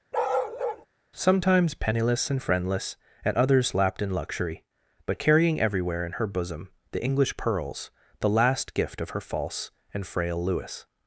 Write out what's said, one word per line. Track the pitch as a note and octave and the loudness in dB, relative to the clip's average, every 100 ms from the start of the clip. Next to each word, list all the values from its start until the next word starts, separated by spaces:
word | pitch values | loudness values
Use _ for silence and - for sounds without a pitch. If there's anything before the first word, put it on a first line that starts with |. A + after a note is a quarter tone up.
| _ A#4+ G#4 B4+ A4 C5 A#4+ - _ _ _ - | _ -4 0 -2 -2 -4 -6 -6 _ _ _ -2
Sometimes | - F#3+ F#3+ F#3 F3 | 2 4 4 4 2
penniless | - - A2+ A#2 A#2+ - | 0 -2 0 0 0 0
and | C3+ | -2
friendless, | - F#2 F#2 F#2+ - - _ _ | 0 0 0 -2 -4 -12 _ _
at | G#2 - | -2 2
others | C3 C3+ B2 | 4 4 4
lapped | - F#2+ - | 2 2 0
in | G2 | -2
luxury; | F2+ D2+ - F2 D#2+ _ _ _ _ - | -2 -4 -4 -4 -4 _ _ _ _ -4
but | G2 | 0
carrying | - D#3 E3+ D#3 | 4 6 4 2
everywhere | G#2+ G2 F2+ E2+ | 0 0 0 -2
in | F2 | -4
her | - G#2+ | -4 -2
bosom | F#2 F2 D#2+ F2+ _ _ | -2 -4 -6 -10 _ _
the | F#2 | -4
English | C3+ C3+ C3 - | 0 2 2 0
pearls, | A#2 G2 C#2 - - _ _ _ | -2 0 -2 -8 -12 _ _ _
the | G#2 | 2
last | G#2+ B2 C3 - | 4 2 0 -4
gift | - E2+ - | -2 -2 -4
of | - | -6
her | - | -6
false | - D2+ D2+ - - _ _ | -6 -6 -4 -8 -10 _ _
and | G2 F#2 | -8 -4
frail | - F2 E2+ | -2 -2 0
Louis. | F2+ E2+ - - - _ | 0 -2 -4 -14 -16 _